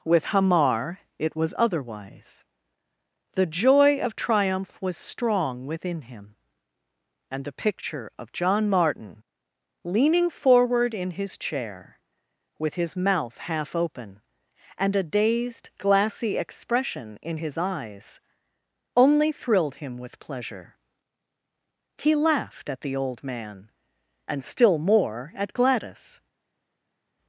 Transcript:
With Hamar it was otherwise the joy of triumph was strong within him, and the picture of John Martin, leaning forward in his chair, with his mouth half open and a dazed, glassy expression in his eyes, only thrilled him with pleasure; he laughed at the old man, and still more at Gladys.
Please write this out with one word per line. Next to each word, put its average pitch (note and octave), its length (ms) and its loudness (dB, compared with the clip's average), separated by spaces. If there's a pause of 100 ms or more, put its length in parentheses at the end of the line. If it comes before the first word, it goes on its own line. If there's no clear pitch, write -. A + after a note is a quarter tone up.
With D#3+ 220 4
Hamar E3 720 2 (200)
it D#3 160 -2
was D#3+ 240 -2
otherwise A2+ 840 -4 (880)
the F#3+ 120 2
joy C4+ 540 4
of - 160 -2
triumph G3 640 0
was F#3 160 -2
strong D#3 680 -2
within E3 360 -4
him, G#2 340 -14 (960)
and C3+ 160 -6
the C#3+ 80 -8
picture - 640 -6
of A#2 140 -12
John G3+ 340 0
Martin, D3 560 0 (600)
leaning D4+ 440 2
forward B3 640 4
in F#3 180 -4
his F#3+ 260 -6
chair, G#2+ 640 -8 (600)
with D3+ 140 -2
his E3+ 240 -4
mouth F3+ 400 0
half D#3 360 -4
open B2 480 -4 (560)
and G3 180 0
a G3 80 2
dazed, A3+ 760 -2
glassy G3 580 2
expression B2+ 840 -4
in E3 160 -6
his D#3 220 -6
eyes, C#3 640 -6 (720)
only D4 380 6
thrilled F3 420 0
him B2+ 220 -8
with B2 220 -12
pleasure; A#2 580 -10 (1200)
he D4+ 180 4
laughed C#4+ 540 -2
at C3+ 100 -6
the C3+ 160 -4
old C3 260 -4
man, A2 480 -8 (600)
and C#3 160 -4
still G3+ 320 4
more D#3 580 0
at G3+ 160 -6
Gladys. A#3+ 680 -2 (1080)